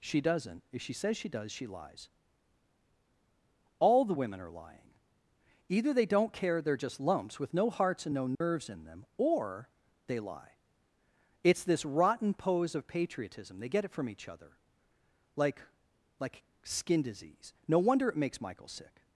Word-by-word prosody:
"She 155 - 0
doesn't. 160 - -1
If 125 - -7
she - - -7
says 205 - -1
she 225 - -7
does 105 -3 -7
she - - -8
lies. - - -14 1.7
All 255 +4 +8
the 200 - 0
women 120 - -2
are 85 - -12
lying. 85 -1 -19 0.7
Either 230 +11 +2
they 240 -4 +4
don't 205 +2 +3
care 170 -4 0
they're 150 -2 +1
just 135 -2 -6
lumps, 180 +5 0
with 140 - -6
no 195 +7 +3
hearts 185 -6 0
and 145 - -1
no 135 -2 -1
nerves 165 +1 -2
in 80 -8 -13
them 80 +5 -18
or 305 +9 0 0.4
they - - -3
lie. - - -12 0.9
"It's 180 0 +6
this 170 -3 +2
rotten 185 +8 +3
pose 175 -4 0
of 150 - -4
patriotism. 110 - -6
They 120 +4 -8
get 205 +1 +2
it 195 - -8
from - - -4
each 105 -4 -12
other, - - -18 0.8
like 145 -2 0 0.6
like - - -8 0.2
skin 170 -3 +1
disease. 95 - -13
No 160 +2 +6
wonder 260 +7 +5
it 230 - 0
makes 145 -4 -2
Michael - - -11
sick." - - -14
160 Hz, 170 wpm, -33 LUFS, 125-195 Hz, 1.7 s, All